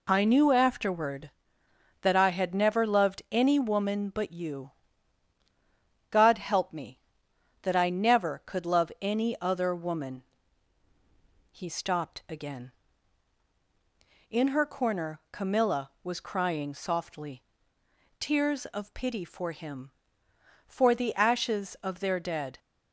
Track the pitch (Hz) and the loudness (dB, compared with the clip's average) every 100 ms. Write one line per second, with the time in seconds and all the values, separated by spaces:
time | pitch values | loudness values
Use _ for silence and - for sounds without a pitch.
0 | - 196 208 262 294 254 254 - 202 175 | 2 2 6 6 6 6 4 2 -6 -4
1 | 147 139 151 _ _ _ _ _ _ _ | -6 -6 -12 _ _ _ _ _ _ _
2 | 190 185 190 175 180 190 214 226 226 202 | 2 4 4 2 -2 2 2 2 2 4
3 | 202 185 - 220 262 285 233 208 202 202 | 4 0 -4 2 4 4 2 0 0 -2
4 | 202 202 214 170 165 139 135 _ _ _ | -4 -4 -6 -6 -6 -6 -10 _ _ _
5 | _ _ _ _ _ _ _ _ _ _ | _ _ _ _ _ _ _ _ _ _
6 | _ 214 226 214 - 196 180 156 135 - | _ 6 6 4 0 0 0 -8 -14 -18
7 | _ _ _ _ _ _ 190 180 180 180 | _ _ _ _ _ _ -2 0 0 0
8 | 220 240 175 143 - 190 170 175 160 - | 2 2 2 -8 -8 -8 0 0 0 -4
9 | 196 214 233 220 180 180 180 175 170 165 | -4 -2 -2 -2 -4 -2 -2 -2 -4 -4
10 | 135 127 _ _ _ _ _ _ _ _ | -6 -10 _ _ _ _ _ _ _ _
11 | _ _ _ _ _ - 175 - - 180 | _ _ _ _ _ -12 -10 -8 -2 -2
12 | 160 - - 156 143 131 127 _ _ _ | -2 -10 -14 -10 -10 -10 -14 _ _ _
13 | _ _ _ _ _ _ _ _ _ _ | _ _ _ _ _ _ _ _ _ _
14 | _ _ _ 226 269 285 294 - 233 190 | _ _ _ 0 2 2 -2 -2 -2 -2
15 | 160 156 _ - 190 214 220 143 135 _ | -4 -8 _ -6 -2 0 0 -2 -6 _
16 | 180 175 - 190 180 160 143 143 - 170 | -10 -10 -6 -4 -2 -2 -6 -8 -4 -4
17 | - - 151 131 _ _ _ _ _ _ | -4 -14 -12 -12 _ _ _ _ _ _
18 | _ _ - 294 294 285 - 208 202 - | _ _ -2 0 0 -2 -6 -10 -10 -6
19 | 254 226 170 - 175 156 156 135 135 _ | -4 -4 -8 -6 -6 -6 -10 -10 -12 _
20 | _ _ _ _ _ _ _ - 247 240 | _ _ _ _ _ _ _ 2 4 4
21 | 240 190 220 240 - 208 196 - 190 180 | 0 2 2 2 -2 -4 -4 -8 -8 -4
22 | 196 185 175 160 135 - _ _ _ | -4 -2 -4 -4 -6 -10 _ _ _